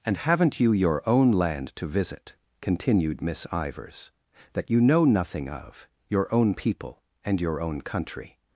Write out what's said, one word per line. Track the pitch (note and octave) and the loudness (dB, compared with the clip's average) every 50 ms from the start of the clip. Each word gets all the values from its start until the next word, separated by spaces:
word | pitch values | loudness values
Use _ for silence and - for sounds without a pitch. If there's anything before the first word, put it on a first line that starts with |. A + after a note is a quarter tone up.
| _ | _
"And | A#2 G2+ | -2 -4
haven't | - - D3+ E3+ D#3+ F3+ D3 - - | -2 2 0 2 4 4 2 4 2
you | B2 A#2 A2 | 2 4 4
your | F#2+ F#2 E2+ D#2 D2 - | 4 4 2 2 0 0
own | - A#2+ C3 C3+ B2 | 2 2 4 4 4
land | G#2+ F#2 F2 E2+ D#2 C#2 C2+ C2 _ | 4 4 2 0 -2 -4 -8 -10 _
to | - - | -10 -8
visit," | D2+ D2+ G2 F#2 - D#2+ - _ - - _ _ _ _ _ | -4 -2 -2 -2 -2 -8 -14 _ -20 -20 _ _ _ _ _
continued | - G2+ F2+ - - - A2 F#2+ D#2+ D#2 D2+ - | -2 -2 -2 0 0 2 2 2 2 0 -4 -4
Miss | D2 E2+ D#2+ - - - | -6 -6 -6 -8 -8 -6
Ivors, | - E2+ D#2 C#2+ C2 - A1+ - - - - - _ _ _ _ _ _ - _ _ | -6 -4 -4 -6 -8 -10 -16 -16 -16 -20 -20 -20 _ _ _ _ _ _ -20 _ _
"that | F2+ E2+ - | -8 -2 0
you | A2+ A#2+ | 2 4
know | A#2+ B2+ D#3 E3+ E3 | 4 6 4 6 4
nothing | C#3+ A2 F#2+ F2 - - D#2+ C#2 | 4 4 2 0 -2 -6 -8 -8
of, | C2+ C#2+ C#2 - A1+ - - - _ _ _ _ _ | -8 -10 -12 -14 -16 -20 -20 -20 _ _ _ _ _
your | G#2 G2 G2 - A2+ | -2 -2 0 0 2
own | A#2+ A#2 G#2+ F#2 | 2 2 2 0
people, | - - A2+ F#2+ _ - B1 - _ _ _ _ _ _ | 0 -2 -4 -4 _ -8 -14 -14 _ _ _ _ _ _
and | G2+ G2 F2 | -2 -2 0
your | E2+ E2 D#2+ D2 | 0 -2 -2 -4
own | E2 E2 D#2 C#2+ | -4 -6 -6 -6
country?" | - - - F#2+ E2 - - - G#1 - _ _ _ _ _ | -8 -6 -6 -6 -6 -6 -10 -12 -14 -14 _ _ _ _ _